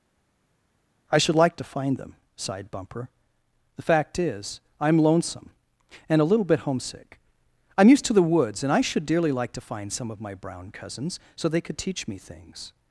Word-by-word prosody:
"I 155 - +5
should 160 +2 +3
like 170 +1 +4
to 135 - -10
find 135 -1 -4
them," - - -16 0.2
sighed 100 +1 -8
Bumper. 115 +6 -12 0.7
"The - - -13
fact 155 0 +1
is, 120 - -5 0.2
I'm 155 +2 +3
lonesome, 155 +1 +1 0.6
and 155 -1 +4
a - - +5
little 215 +5 +2
bit 165 -2 +2
homesick. 130 - -7 0.6
I'm 195 +4 +9
used 275 0 +8
to 245 - 0
the 195 -4 +6
woods, 160 -11 0
and 140 +2 0
I - - +4
should 210 - -2
dearly 160 -2 +1
like 125 -2 -4
to 125 - -10
find 100 -3 -11
some 115 +3 -5
of 110 0 -14
my 100 -2 -10
brown 95 +1 -15
cousins 155 +13 -9 0.2
so 170 - -3
they 165 +1 -1
could - - -11
teach 190 -1 -6
me 110 -4 -9
things." - - -17
150 Hz, 190 wpm, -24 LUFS, 110-165 Hz, 0.7 s, I'm